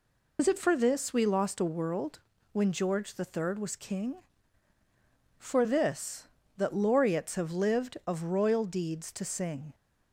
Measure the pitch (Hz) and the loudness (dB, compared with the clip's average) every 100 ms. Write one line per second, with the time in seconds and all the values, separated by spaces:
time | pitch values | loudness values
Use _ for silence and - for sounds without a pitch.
0 | _ _ _ - 302 381 359 311 233 277 | _ _ _ 0 2 4 2 4 4 2
1 | - 247 214 190 196 - 175 165 165 180 | 0 2 2 2 0 0 -2 0 -2 -2
2 | 294 - _ _ _ 208 208 165 190 196 | -4 -10 _ _ _ 0 0 2 0 0
3 | 202 - 180 170 165 202 202 - - 190 | -4 -8 -6 -2 -2 -2 -6 -8 -6 -4
4 | 226 359 _ _ _ _ _ _ _ _ | -4 -8 _ _ _ _ _ _ _ _
5 | _ _ _ _ - 262 233 285 190 139 | _ _ _ _ 0 2 4 4 2 0
6 | - - - _ _ - 196 202 208 262 | -10 -12 -18 _ _ -4 -2 0 2 4
7 | 254 160 - - 165 175 202 233 254 - | 4 2 -2 -4 -2 0 2 2 -2 -8
8 | - 165 165 190 214 226 208 185 165 160 | -6 -4 0 2 2 2 0 -2 -2 -4
9 | - - - - 175 147 151 - _ _ | -8 -8 -8 -4 -4 -6 -10 -16 _ _
10 | _ | _